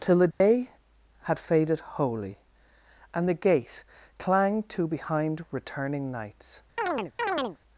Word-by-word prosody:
Till 180 -2 +5
the 180 0 +7
day 220 +9 +4 0.5
Had - - +1
faded 160 -2 +2
wholly, 115 -11 -4 0.7
and 170 +1 +1
the 180 - +3
gate 165 - +2 0.3
Clanged 195 +3 +2
to 180 -6 -1
behind 155 +1 -2
returning 140 +1 -4
knights? 110 -4 -7
160 Hz, 110 wpm, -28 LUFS, 140-185 Hz, 0.7 s, the